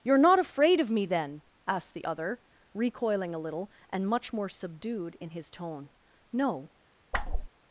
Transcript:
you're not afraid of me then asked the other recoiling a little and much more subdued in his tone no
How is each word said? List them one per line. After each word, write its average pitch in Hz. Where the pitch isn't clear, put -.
you're 269
not 359
afraid 320
of 254
me 214
then 151
asked 175
the -
other 165
recoiling 202
a 160
little 160
and 190
much 240
more 208
subdued 175
in 165
his 165
tone 156
no 220